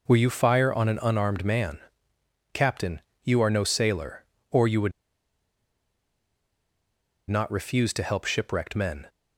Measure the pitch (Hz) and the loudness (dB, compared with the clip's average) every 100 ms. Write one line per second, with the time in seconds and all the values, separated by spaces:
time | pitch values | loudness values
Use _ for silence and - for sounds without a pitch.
0 | - 120 123 - 120 123 131 113 110 110 | 4 4 4 2 2 4 2 0 0 0
1 | 117 110 101 98 101 117 92 71 - _ | 0 0 0 -2 -2 -2 -2 -8 -20 _
2 | _ _ _ _ _ - 139 - 92 80 | _ _ _ _ _ -2 -2 0 -6 -6
3 | _ _ - 123 107 107 101 - 110 92 | _ _ 0 2 4 2 0 0 0 0
4 | 69 - _ _ _ 131 117 110 101 - | -6 -14 _ _ _ 2 2 2 -2 -6
5 | _ _ _ _ _ _ _ _ _ _ | _ _ _ _ _ _ _ _ _ _
6 | _ _ _ _ _ _ _ _ _ _ | _ _ _ _ _ _ _ _ _ _
7 | _ _ - 104 110 101 - 127 117 - | _ _ -4 -2 0 -4 -2 0 0 -2
8 | - 101 - - - 87 - 104 95 73 | -4 -4 -2 -4 -2 -4 -4 -4 -4 -6
9 | - _ _ | -14 _ _